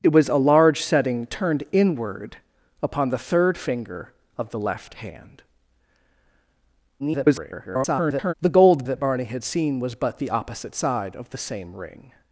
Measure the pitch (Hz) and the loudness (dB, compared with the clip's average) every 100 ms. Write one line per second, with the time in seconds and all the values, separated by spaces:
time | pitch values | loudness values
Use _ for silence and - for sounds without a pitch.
0 | 175 156 139 139 135 151 160 147 - 151 | 6 6 4 2 6 6 6 4 0 0
1 | 123 120 117 - 180 147 - 190 196 135 | 0 -4 -6 -6 -4 -4 0 2 2 0
2 | 110 95 113 - _ _ _ _ 147 147 | -6 -8 -14 -16 _ _ _ _ -6 -2
3 | 135 120 - 175 180 180 - 123 104 87 | -2 -4 0 2 2 0 -4 -6 -6 -12
4 | - _ _ - 113 113 101 90 - - | -14 _ _ -10 -8 -4 -4 -4 -10 -14
5 | 107 78 - - _ _ _ _ _ _ | -14 -14 -20 -20 _ _ _ _ _ _
6 | _ _ _ _ _ _ _ _ _ _ | _ _ _ _ _ _ _ _ _ _
7 | 143 151 139 139 78 - - 92 135 139 | -4 2 2 2 -4 -14 -6 -2 0 2
8 | 160 135 190 165 180 185 185 160 127 131 | 0 0 -4 -2 2 8 8 6 0 -2
9 | 139 127 117 127 - 175 151 135 123 117 | 0 -2 -4 -6 -4 -2 0 -2 -4 -4
10 | 127 - 131 113 - 113 - - 147 123 | -6 -4 -4 -4 -4 -12 -10 -6 -4 -2
11 | 98 - 120 131 - 107 87 95 85 - | -6 -10 -14 -12 -8 -8 -10 -12 -14 -14
12 | - _ _ | -20 _ _